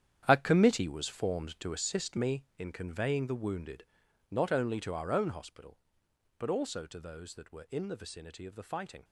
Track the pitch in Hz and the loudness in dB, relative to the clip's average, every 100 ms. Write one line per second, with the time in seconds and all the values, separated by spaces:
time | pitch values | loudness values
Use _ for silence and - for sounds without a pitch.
0 | _ _ - 139 - 180 214 - 87 76 | _ _ 6 6 8 8 8 8 -2 -2
1 | - - 98 87 80 - 90 78 - 196 | -6 -2 0 0 -4 -6 -4 -2 -2 -2
2 | - - 127 135 - - 90 - 90 85 | -2 -2 0 -2 -8 -8 -8 -6 -6 -2
3 | 123 143 131 123 107 95 76 65 - _ | 0 0 0 -2 -2 -2 -6 -12 -16 _
4 | _ _ _ 101 175 143 120 110 101 82 | _ _ _ 0 2 2 2 -2 -2 -4
5 | 82 156 202 78 - - 69 - _ _ | 0 0 0 -4 -12 -18 -20 -20 _ _
6 | _ _ _ _ 120 208 294 92 80 87 | _ _ _ _ -2 -2 -2 -6 -8 -10
7 | 82 80 87 - 80 80 76 143 196 139 | -10 -12 -12 -14 -16 -16 -8 -6 -6 -8
8 | 104 - 80 - 95 101 - 165 190 - | -10 -12 -14 -12 -12 -12 -8 -8 -8 -16
9 | - | -20